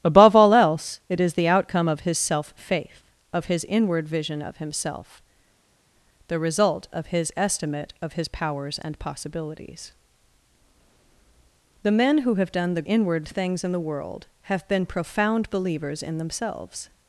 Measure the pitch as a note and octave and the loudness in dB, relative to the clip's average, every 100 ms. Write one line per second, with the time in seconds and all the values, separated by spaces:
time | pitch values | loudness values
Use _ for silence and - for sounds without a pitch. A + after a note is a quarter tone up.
0 | E3+ E3 G#3+ A3 G#3 A#3 E3+ D#3+ - - | 8 10 10 10 8 8 6 2 -6 -14
1 | _ F3 F3+ E3+ E3 F#3+ - F3+ E3+ D3+ | _ 0 0 2 2 2 2 0 0 0
2 | F3 D#3+ - D3+ D3+ - - E3+ - - | -2 -2 -2 -2 -4 -16 -4 -4 -4 -20
3 | _ _ _ F3 E3 F3 - G#3+ G#3+ E3 | _ _ _ -6 -2 -4 0 0 2 0
4 | D#3 D#3+ D3+ D3 D3 - D3+ - D#3+ - | -2 -6 -4 -8 -8 -10 -8 -6 -6 -8
5 | - - _ _ _ _ _ _ _ _ | -14 -20 _ _ _ _ _ _ _ _
6 | _ _ - E3+ E3 D#3 D#3+ E3 - E3 | _ _ -8 -4 -2 2 2 2 -6 -10
7 | D3+ E3+ E3 - G3 - D3+ D3 D3+ - | -4 -4 -2 -2 -2 -2 -4 -6 -10 -10
8 | D#3+ - D#3 - D#3+ C#3+ C#3+ - D#3 D3+ | -8 -6 -8 -6 -6 -6 -8 -10 -10 -8
9 | D3+ C#3 D3+ E3 D#3 D#3 - E3+ - _ | -10 -10 -10 -8 -10 -12 -16 -18 -20 _
10 | _ _ _ _ _ _ _ _ _ _ | _ _ _ _ _ _ _ _ _ _
11 | _ _ _ _ _ _ _ _ G#3 G#3+ | _ _ _ _ _ _ _ _ 2 4
12 | C4 D4+ B3 G3 F#3 F3+ F3 E3+ D3+ A3 | 4 4 2 0 0 -2 -2 -2 0 2
13 | F#3+ E3 D#3 - F#3 F#3 F#3 F3+ D#3 C#3+ | 2 -2 -4 -4 -4 -2 -2 -4 -4 -6
14 | F2 - - _ - F#3+ - G3 F3+ F3+ | -8 -12 -16 _ -6 -6 -2 -2 -2 -4
15 | E3 - G#3 A3+ G#3+ G3 F#3 D#3 D3 D3 | -4 0 0 0 -2 -4 -2 -4 -6 -8
16 | D3 D#3+ D#3+ - A3+ - F2+ - - _ | -8 -6 -6 -6 -8 -8 -12 -16 -18 _